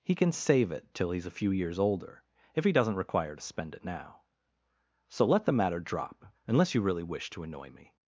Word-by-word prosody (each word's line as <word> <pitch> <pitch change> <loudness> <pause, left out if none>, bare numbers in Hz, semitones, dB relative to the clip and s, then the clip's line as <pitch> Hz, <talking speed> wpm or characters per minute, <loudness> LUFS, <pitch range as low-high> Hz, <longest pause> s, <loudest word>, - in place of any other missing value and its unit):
He 185 - +1
can 180 -1 +4
save 135 - +3
it - - -10
till 90 -2 -2
he's 90 0 -4
a 90 - -8
few 105 -2 -1
years 90 -2 -2
older, 100 -2 -1 0.3
if 160 - +1
he 200 - +5
doesn't 115 - +3
require 80 -4 -2
to - - -19
spend 80 -1 -8
it - - -20
now; - - -10 0.9
so - - +2
let - - +4
the - - +4
matter 90 -3 +2
drop, 85 - -7
unless 175 +10 +4
you 120 - +3
really 90 -4 0
wish 85 - -7
to 85 - -10
annoy 70 -4 -11
me." 65 - -24
95 Hz, 225 wpm, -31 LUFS, 85-120 Hz, 0.9 s, he